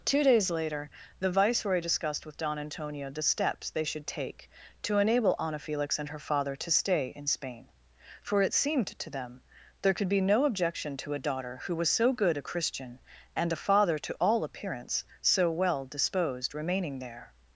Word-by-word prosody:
Two 285 +1 +3
days 230 -8 +6
later 155 -3 -3 0.3
the 190 - +1
viceroy 195 -1 +3
discussed 165 -3 -1
with 155 -1 -13
Don 150 -1 -3
Antonio 150 -2 -6
the 155 +3 -6
steps 155 - +1
they 155 - -2
should 155 -1 -5
take - - -6 0.3
to 210 - 0
enable 220 +2 +4
Ana 155 -1 -3
Felix 150 -1 -2
and 150 0 -5
her 150 - -8
father 140 -2 -1
to 170 +5 -6
stay 165 -5 +3
in 145 0 -13
Spain, 130 -3 -2 0.5
for 205 -1 +2
it 195 - +3
seemed 280 -8 +2
to - - -7
them 125 -2 -8 0.4
there 195 0 +5
could 190 0 -2
be 200 0 +3
no 205 +8 +4
objection 170 - -1
to 145 +2 -5
a 145 - -3
daughter 130 -3 -4
who 175 - -4
was 165 -1 +2
so 240 +3 +4
good 190 - +2
a 145 - -7
Christian 135 -7 -3 0.4
and 170 0 0
a - - -6
father 200 -6 +4
to - - -6
all 220 +7 +3
appearance - - -4 0.2
so 180 -3 +5
well 165 -5 0
disposed 145 -1 -1
remaining 160 -2 -2
there. 120 - -12
160 Hz, 190 wpm, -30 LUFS, 145-195 Hz, 0.5 s, days